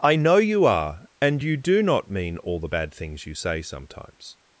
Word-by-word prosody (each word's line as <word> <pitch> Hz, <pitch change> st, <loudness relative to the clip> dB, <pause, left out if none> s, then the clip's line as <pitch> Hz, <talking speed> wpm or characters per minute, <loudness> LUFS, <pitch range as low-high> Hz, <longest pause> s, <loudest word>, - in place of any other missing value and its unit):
"I 150 Hz, +1 st, +6 dB
know 160 Hz, +4 st, +5 dB
you 210 Hz, -1 st, +4 dB
are, 75 Hz, 0 st, 0 dB
and 145 Hz, 0 st, +2 dB
you 155 Hz, 0 st, -1 dB
do 185 Hz, +10 st, +2 dB
not 185 Hz, -, +1 dB
mean 90 Hz, -3 st, -5 dB
all 85 Hz, 0 st, -6 dB
the 85 Hz, 0 st, -8 dB
bad 80 Hz, -1 st, -4 dB
things 75 Hz, -1 st, -12 dB
you 75 Hz, -, -12 dB
say 80 Hz, +1 st, -4 dB
sometimes. 70 Hz, -4 st, -16 dB
90 Hz, 210 wpm, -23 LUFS, -, -, I